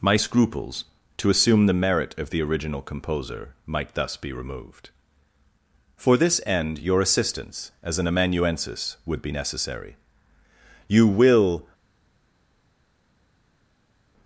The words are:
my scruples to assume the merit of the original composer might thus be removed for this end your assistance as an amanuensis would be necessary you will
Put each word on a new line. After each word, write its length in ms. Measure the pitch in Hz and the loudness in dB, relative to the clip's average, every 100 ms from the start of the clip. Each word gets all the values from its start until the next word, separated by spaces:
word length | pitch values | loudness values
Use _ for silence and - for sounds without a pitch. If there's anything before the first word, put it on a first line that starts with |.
my 140 | 101 107 | 2 0
scruples 680 | - 123 117 73 55 - - _ _ - | 2 2 2 0 -10 -14 -16 _ _ -2
to 120 | 101 | 0
assume 360 | 92 - 107 104 | 4 6 6 4
the 80 | |
merit 420 | 92 95 87 69 - | 2 0 0 -2 -8
of 120 | 80 | -6
the 120 | 85 | -4
original 400 | 76 78 78 71 | -2 -2 -4 -8
composer 680 | - 73 78 76 67 55 55 - - | -10 -10 -6 -6 -6 -12 -14 -18 -8
might 300 | 76 71 78 | -8 -6 -6
thus 200 | 69 - | -6 -8
be 160 | 71 | -12
removed 600 | 64 65 65 50 - - _ _ _ _ _ _ _ _ _ _ _ | -10 -12 -14 -16 -20 -20 _ _ _ _ _ _ _ _ _ _ _
for 180 | 127 123 | 2 4
this 240 | 170 165 104 | 4 0 -2
end 340 | 92 78 76 | -2 -2 -6
your 220 | 87 92 | 0 0
assistance 720 | 95 - 110 - - - - _ | 2 0 -2 -8 -14 -16 -18 _
as 160 | 85 85 | -8 -4
an 80 | 87 | -2
amanuensis 880 | 90 92 87 87 80 - 57 - - - | 0 0 0 0 -2 -8 -8 -12 -10 -8
would 160 | 76 | -6
be 120 | 73 | -6
necessary 680 | 71 69 - - 60 50 - _ _ _ _ _ _ - - _ | -6 -8 -8 -8 -10 -14 -20 _ _ _ _ _ _ -20 -20 _
you 200 | 107 110 | 6 6
will 600 | 98 127 117 98 85 - _ _ _ _ _ _ _ _ _ _ _ _ _ _ _ _ _ _ _ _ _ _ _ _ _ | 6 6 6 4 0 -8 _ _ _ _ _ _ _ _ _ _ _ _ _ _ _ _ _ _ _ _ _ _ _ _ _